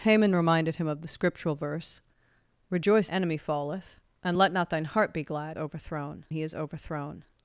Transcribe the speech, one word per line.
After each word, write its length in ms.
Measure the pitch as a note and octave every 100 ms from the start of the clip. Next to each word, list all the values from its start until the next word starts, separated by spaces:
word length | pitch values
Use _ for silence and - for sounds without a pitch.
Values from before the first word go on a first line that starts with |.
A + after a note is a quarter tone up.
Haman 320 | A3 G#3+ G#3
reminded 420 | F3+ E3 E3 D#3+ D#3+
him 100 | D#3+
of 140 | D3
the 60 | D#3+
Scriptural 480 | - F3+ - E3+
verse: 460 | D3 D3 D#3 - - _ _ _ _ _ _ _
"Rejoice 400 | F3+ G3 G#3+ F#3
enemy 280 | F#3 F3 D#3
falleth, 600 | - D3 C#3+ F#3 - - _ _
and 160 | F3+ F3+
let 160 | F#3+
not 160 | F3+ E3+
thine 160 | D#3+
heart 280 | D3+ A3 G3+
be 120 | E3
glad 340 | C#3+ D3+ D3+ D#3+
overthrown 680 | D3+ D#3 - D3+ C#3+ D3 -
he 100 | D#3
is 140 | D#3
overthrown." 680 | D#3+ D3+ D#3 - D3+ C#3+ - - _